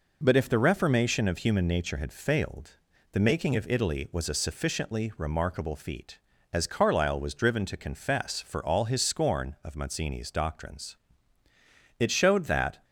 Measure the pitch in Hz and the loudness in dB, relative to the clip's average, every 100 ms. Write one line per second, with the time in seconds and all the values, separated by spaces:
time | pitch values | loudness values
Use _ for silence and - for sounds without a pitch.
0 | _ _ 127 131 - 117 139 196 175 123 | _ _ 4 4 4 4 4 4 4 4
1 | 117 - 104 85 117 101 87 87 - 69 | 2 2 0 2 2 2 2 0 -2 -6
2 | 71 - - 147 85 - - _ _ _ | -6 -4 -2 0 -2 -8 -18 _ _ _
3 | _ 98 107 165 170 117 - 120 98 69 | _ 2 4 4 2 -2 0 0 0 -2
4 | 71 87 78 76 - - 165 - - 110 | -4 -4 -2 -2 -4 -4 -4 -2 -4 -4
5 | 110 - 78 80 90 95 78 76 - 65 | -4 -4 -2 0 -2 -2 -6 -6 -8 -10
6 | - - _ _ _ 85 - - 208 110 | -12 -20 _ _ _ -4 -4 0 2 4
7 | 73 71 71 - 117 117 95 95 - 76 | 2 0 -6 0 0 2 -4 -6 -8 -6
8 | - 139 - - - - - 90 113 127 | -4 -2 -4 -8 -6 -6 0 0 0 0
9 | - - 151 76 65 - - 69 69 - | -2 0 0 0 -4 -8 -12 -8 -8 -4
10 | 76 64 60 82 80 - - - - - | -4 -6 -6 -4 -4 -6 -16 -14 -16 -16
11 | _ _ _ _ _ _ _ _ _ _ | _ _ _ _ _ _ _ _ _ _
12 | 117 - 185 202 151 69 64 - _ | 0 4 4 4 2 0 0 -4 _